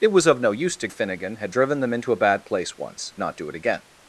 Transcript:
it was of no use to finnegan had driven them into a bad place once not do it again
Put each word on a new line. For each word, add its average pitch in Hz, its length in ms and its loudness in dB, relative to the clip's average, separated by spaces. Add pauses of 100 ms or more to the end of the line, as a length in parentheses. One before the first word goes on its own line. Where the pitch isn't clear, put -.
it 214 100 4
was 185 140 6
of 139 160 6
no 120 80 4
use 107 280 -2
to 117 100 -6
finnegan 95 500 -6
had 104 140 -8
driven 135 300 0
them 120 140 -2
into 120 180 -2
a 107 80 2
bad 101 240 2
place 92 340 -4
once - 400 -12
not 87 180 -4
do 78 140 -8
it 73 60 -12
again 85 260 -4 (280)